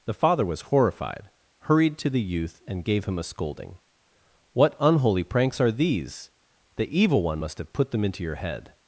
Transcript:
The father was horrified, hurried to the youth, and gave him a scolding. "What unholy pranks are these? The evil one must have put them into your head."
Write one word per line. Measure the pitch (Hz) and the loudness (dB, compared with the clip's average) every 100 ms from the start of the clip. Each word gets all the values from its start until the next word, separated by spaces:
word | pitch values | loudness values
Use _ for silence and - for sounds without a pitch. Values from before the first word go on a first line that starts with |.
The | - | -6
father | 104 160 170 | 0 2 2
was | 95 80 | 0 -2
horrified, | - 139 113 - 53 - - _ _ _ | 0 2 2 0 -8 -8 -16 _ _ _
hurried | - 156 160 151 | 2 2 2 0
to | 147 | -2
the | 131 | -2
youth, | 95 87 82 - - | 0 -2 -4 -8 -8
and | 95 | -6
gave | 82 104 | 0 0
him | 95 90 | 0 -6
a | |
scolding. | 82 - 78 - 50 92 _ _ _ _ _ _ _ | -6 -6 -8 -6 -14 -16 _ _ _ _ _ _ _
"What | 120 151 - | 2 2 4
unholy | 147 165 123 92 | 4 4 4 2
pranks | 85 120 131 - | 0 0 0 2
are | 123 | 0
these? | 110 170 104 69 - - _ _ _ _ | 2 0 0 -4 -14 -20 _ _ _ _
The | - 110 | -6 -2
evil | 160 214 131 | 2 4 4
one | 85 78 | 2 -2
must | 80 - | -6 -8
have | - | -8
put | - 131 | -4 -2
them | 110 | 0
into | 104 92 | -2 -4
your | 85 | -8
head." | 76 87 60 - _ | -6 -6 -8 -12 _